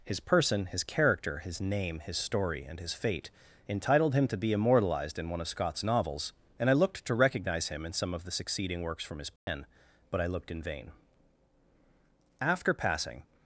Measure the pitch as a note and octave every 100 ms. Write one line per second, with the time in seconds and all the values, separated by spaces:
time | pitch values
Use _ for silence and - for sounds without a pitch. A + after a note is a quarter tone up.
0 | - G2 - F3 D3 G2+ F#2 F2+ - -
1 | D3 F#2+ E2+ D2 F2+ E2 F#2+ G2+ F#2 D#2+
2 | E2 F2 - G2+ F#2 D2 C#2 D#2+ E2+ -
3 | A#2 E2 - _ - - - G2+ - D3
4 | D#3+ C3+ C3+ G2 A2 G#2 A2+ B2+ G2 D2
5 | D2+ - E2 E2+ E2 - F2 - G2+ A#2+
6 | D#2+ D2 - _ _ - A#2+ C#3 F#3 -
7 | - A#2 C3 A2+ F#2 E2 - D2 D#2+ -
8 | F#2 F2 F2+ - - - F#2 F2 E2 E2
9 | - D#2 C#2+ _ - D2 C#2 _ _ _
10 | _ F#2 F2 F2+ - E2 D#2+ D2 - -
11 | _ _ _ _ _ _ _ _ _ _
12 | _ _ _ _ C#3 F3+ - - F#2+ D#2+
13 | - B1 - _